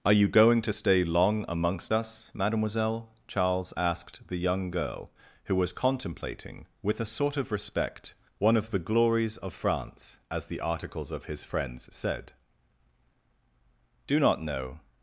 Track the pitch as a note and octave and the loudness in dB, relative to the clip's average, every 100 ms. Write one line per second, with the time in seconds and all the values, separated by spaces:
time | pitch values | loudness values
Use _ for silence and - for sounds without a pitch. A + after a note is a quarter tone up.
0 | G2+ G#2+ G2+ A2 A2+ A#2 A2 G2+ G#2 F#2 | 6 6 6 6 6 6 0 -2 4 4
1 | E2+ E2+ F#2+ A2 - E2+ E2+ F#2 - A2 | 4 4 4 2 -2 0 0 -2 0 0
2 | A2+ - - - G2+ A2 G#2+ A2 A2 A2+ | 0 -6 -6 -2 0 0 0 0 -2 -4
3 | A2+ _ - G2+ F#2 F#2 F2+ - F2 E2+ | -10 _ -6 0 0 0 -2 0 0 0
4 | - - - F2+ F2+ F#2+ F#2 E2+ C#2 G1+ | -8 -18 -6 -2 0 0 -2 -2 -4 -6
5 | G1+ _ - _ - F#2 F2 - C3 C3+ | -12 _ -20 _ -2 2 2 2 0 0
6 | F#2 D2+ C2 A1+ - G1+ - _ G2+ - | -6 -6 -8 -8 -12 -14 -18 _ -2 0
7 | A2 - C#3+ C#3+ A#2+ G#2 - F2 C#2+ - | 0 0 0 -2 -4 -2 -2 0 -2 -4
8 | - - _ _ G#2+ A2+ G2+ G2 F2 A2+ | -10 -12 _ _ 2 4 2 -4 2 4
9 | A#2 A2+ A2 - F#2+ - G2+ D#2 A1+ - | 4 2 0 -4 -8 -4 -2 -2 -4 -12
10 | - - _ E2 - E2+ E2 E2 D#2 E2+ | -14 -14 _ -6 -4 -6 -4 -4 -6 -8
11 | D2+ D#2 - D2+ - E2 C#2 B1 - - | -6 -8 -6 -10 -4 -4 -4 -8 -12 -6
12 | G#2 C2 - _ _ _ _ _ _ _ | -4 -4 -8 _ _ _ _ _ _ _
13 | _ _ _ _ _ _ _ _ _ _ | _ _ _ _ _ _ _ _ _ _
14 | - D3 C3 F2 D#2 C#2 C2 C2 _ _ | 0 4 4 2 -2 -4 -6 -10 _ _